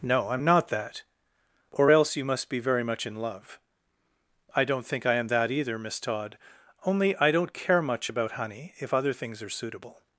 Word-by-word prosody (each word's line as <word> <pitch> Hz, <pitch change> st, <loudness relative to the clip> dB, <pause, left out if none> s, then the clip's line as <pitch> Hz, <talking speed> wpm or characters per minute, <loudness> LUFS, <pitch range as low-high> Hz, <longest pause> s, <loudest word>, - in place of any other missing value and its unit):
"No, 125 Hz, 0 st, +1 dB
I'm 130 Hz, +2 st, -2 dB
not 170 Hz, +1 st, +5 dB
that." 105 Hz, -, -5 dB, 0.7 s
"Or 140 Hz, +1 st, +6 dB
else 155 Hz, 0 st, +7 dB
you 145 Hz, -, -3 dB
must 135 Hz, -1 st, -2 dB
be 130 Hz, -, -2 dB
very 125 Hz, 0 st, +1 dB
much 115 Hz, 0 st, -3 dB
in 110 Hz, -2 st, -9 dB
love?" 115 Hz, +1 st, -9 dB, 1.0 s
"I 135 Hz, -, +5 dB
don't 130 Hz, -3 st, -2 dB
think 130 Hz, -4 st, -5 dB
I 120 Hz, -1 st, +4 dB
am 120 Hz, -1 st, -1 dB
that 115 Hz, 0 st, +2 dB
either, 130 Hz, -5 st, -2 dB
Miss 110 Hz, -1 st, -6 dB
Todd; 110 Hz, -3 st, -6 dB, 0.5 s
only 195 Hz, +1 st, +2 dB
I 145 Hz, +1 st, +6 dB
don't 170 Hz, +2 st, 0 dB
care 180 Hz, -1 st, +3 dB
much 125 Hz, -7 st, -3 dB
about 115 Hz, -2 st, -3 dB
honey 115 Hz, -, -9 dB
if 135 Hz, -, -8 dB
other 135 Hz, +1 st, +2 dB
things 115 Hz, -3 st, -10 dB
are 105 Hz, -, -10 dB
suitable. 115 Hz, +3 st, -9 dB
125 Hz, 200 wpm, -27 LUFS, 115-145 Hz, 1.0 s, else